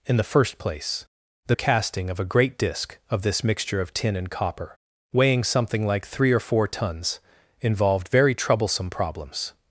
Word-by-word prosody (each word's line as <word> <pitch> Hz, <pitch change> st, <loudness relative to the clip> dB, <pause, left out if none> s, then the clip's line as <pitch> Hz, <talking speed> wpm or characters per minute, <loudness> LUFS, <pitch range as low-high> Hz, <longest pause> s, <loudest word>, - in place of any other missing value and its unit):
In 130 Hz, -3 st, +2 dB
the 110 Hz, -, +3 dB
first 90 Hz, -, +2 dB
place, -, -, -4 dB, 0.4 s
the -, -, +4 dB
casting 95 Hz, -1 st, +1 dB
of 90 Hz, +1 st, -5 dB
a -, -, -2 dB
great 125 Hz, +6 st, +3 dB
disc -, -, -3 dB
of 95 Hz, -, -1 dB
this 105 Hz, -, 0 dB
mixture 105 Hz, -3 st, 0 dB
of 90 Hz, -, -6 dB
tin 110 Hz, -4 st, -1 dB
and 90 Hz, 0 st, -6 dB
copper, -, -, -5 dB, 0.4 s
weighing 130 Hz, -1 st, +4 dB
something 110 Hz, -1 st, +1 dB
like 100 Hz, -2 st, -1 dB
three 135 Hz, -2 st, +2 dB
or 120 Hz, -, +4 dB
four 110 Hz, -2 st, +1 dB
tons, 85 Hz, -7 st, -3 dB, 0.4 s
involved 100 Hz, -4 st, +1 dB
very 130 Hz, +1 st, +6 dB
troublesome 105 Hz, -5 st, +1 dB
problems. -, -, -5 dB
105 Hz, 175 wpm, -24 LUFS, 95-125 Hz, 0.4 s, very